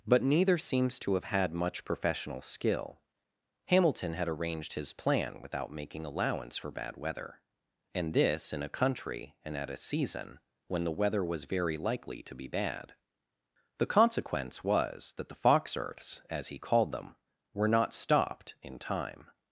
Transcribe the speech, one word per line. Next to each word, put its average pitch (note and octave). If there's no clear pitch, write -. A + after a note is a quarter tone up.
But A2
neither E3+
seems B2+
to G2
have F2+
had F#2+
much F2
professional D#2
skill; -
Hamilton D#3+
had E2+
arranged D#2+
his D2+
plan D2+
without C2+
making D#2
allowance D2+
for -
bad A1+
weather, -
and E2
this E2+
in D2
a C#2+
country C2+
and D2+
at C#2
a C2
season B1+
when F2
the E2+
weather G2
was D#2+
very F2
likely D#2+
to -
be C2
bad. E2
The B2
consequence F#2
was C#2+
that -
the -
fox D3
earths, -
as D2
he -
called A2
them, G1+
were G#2
not A2+
stopped -
in C2
time. C2+